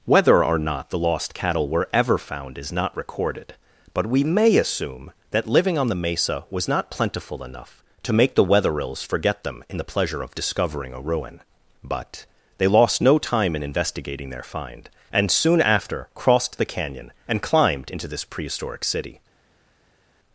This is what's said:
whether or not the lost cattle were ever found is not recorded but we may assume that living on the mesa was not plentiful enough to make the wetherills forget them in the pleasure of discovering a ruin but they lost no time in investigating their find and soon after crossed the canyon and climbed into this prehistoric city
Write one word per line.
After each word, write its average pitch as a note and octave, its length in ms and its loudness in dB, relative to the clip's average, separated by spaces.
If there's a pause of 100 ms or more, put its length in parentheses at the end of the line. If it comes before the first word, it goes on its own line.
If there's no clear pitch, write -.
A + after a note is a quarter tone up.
whether B2 380 6
or E2 140 2
not D2+ 320 -4
the F#2 80 -4
lost E2+ 380 -2
cattle E2 340 -2
were E2 240 0
ever A#2+ 240 2
found C#2 400 -10
is D2 140 -10
not F2+ 260 -4
recorded - 560 -6 (400)
but F#2 140 0
we C3 160 2
may G3 340 4
assume C#2+ 540 -4 (180)
that A2+ 180 -2
living E3+ 300 2
on C3 120 0
the F2+ 120 0
mesa E2 480 -2
was F#2 180 -4
not - 220 -2
plentiful F2+ 540 -6
enough B1+ 400 -14 (180)
to A#2 120 0
make A#2+ 200 6
the G#2 120 6
wetherills D#2+ 600 2
forget F#2 380 -2
them A#1+ 260 -6
in F#2 80 -6
the E2 60 -4
pleasure D#2 400 -2
of B1+ 120 -10
discovering D2 600 -4
a C2 80 -10
ruin D2 400 -4 (420)
but - 400 -8 (320)
they F#2+ 120 2
lost A2 340 4
no C#3 160 6
time G#2 360 0
in D2+ 80 -4
investigating D2 680 -6
their B1+ 120 -10
find A#1+ 460 -12 (240)
and G2+ 180 0
soon E3 300 4
after G2 540 0
crossed - 420 2
the A#2 100 -2
canyon C2+ 460 -8 (160)
and A2+ 140 -2
climbed F2 480 2
into F2 200 -8
this D2 160 -8
prehistoric C#2 600 -8
city - 360 -6 (1160)